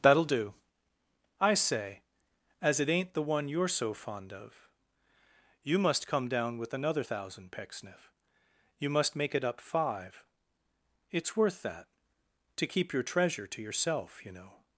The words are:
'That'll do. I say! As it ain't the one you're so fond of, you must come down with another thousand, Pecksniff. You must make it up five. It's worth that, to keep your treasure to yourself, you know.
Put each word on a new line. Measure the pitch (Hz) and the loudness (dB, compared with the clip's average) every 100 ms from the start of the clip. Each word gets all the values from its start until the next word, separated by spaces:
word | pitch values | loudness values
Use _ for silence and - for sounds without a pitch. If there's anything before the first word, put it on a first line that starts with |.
'That'll | 139 147 | 10 8
do. | 160 131 104 - _ _ _ _ _ _ _ _ | 4 0 -2 -8 _ _ _ _ _ _ _ _
I | 202 | 4
say! | 202 - 113 101 98 _ _ _ _ _ _ | 4 2 0 -4 -12 _ _ _ _ _ _
As | 156 147 | 2 4
it | 143 | 2
ain't | 170 185 | 2 0
the | 165 | -4
one | 151 151 143 | 0 0 0
you're | 156 180 | -2 -2
so | - 113 | 0 -2
fond | 104 - 101 95 | -4 -8 -10 -10
of, | 98 110 - - _ _ _ _ _ _ _ _ _ | -14 -14 -20 -20 _ _ _ _ _ _ _ _ _
you | 139 180 | 0 4
must | 185 139 - | 4 2 0
come | 143 123 | -2 0
down | 123 117 117 | 0 0 -4
with | 117 | -6
another | 131 147 156 | -2 0 -2
thousand, | 120 107 98 - 92 | -2 -6 -6 -14 -14
Pecksniff. | - 101 - 98 92 - _ _ _ _ _ _ _ | -14 -12 -14 -16 -20 -20 _ _ _ _ _ _ _
You | 143 | 0
must | 147 143 | 2 2
make | 151 143 | -2 0
it | 139 | 0
up | 123 - | -2 -4
five. | - 165 151 101 95 - _ _ _ _ _ _ _ _ _ | -4 0 0 -2 -10 -18 _ _ _ _ _ _ _ _ _
It's | 170 - | -6 -4
worth | 220 214 - | 2 0 0
that, | 110 85 - _ _ _ _ _ _ - | -8 -8 -16 _ _ _ _ _ _ -6
to | - | -2
keep | 190 175 | 0 0
your | 131 | -2
treasure | 123 175 180 - 101 | 0 2 2 0 -10
to | - | -10
yourself, | 107 - 165 147 90 - | -8 -2 -2 -2 -4 -14
you | 104 | -16
know. | 92 92 - _ | -16 -18 -20 _